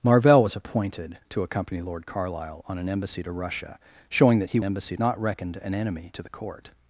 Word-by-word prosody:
Marvell 125 +3 +9
was 105 -4 0
appointed 100 -6 -5
to - - -2
accompany 90 - -5
Lord 85 -1 -9
Carlisle 85 -3 -7
on 95 -2 -7
an 90 +1 -5
embassy 100 -1 -4
to 90 0 -9
Russia, 90 0 -7 0.3
showing 115 -3 +7
that 95 -2 -3
he 120 - +2
embassy 95 -2 -4
not 120 0 +1
reckoned 95 -5 -4
an 95 - -5
enemy 90 -5 -5
to - - -10
the - - -16
court. - - -12
95 Hz, 200 wpm, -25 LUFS, 90-110 Hz, 0.3 s, Marvell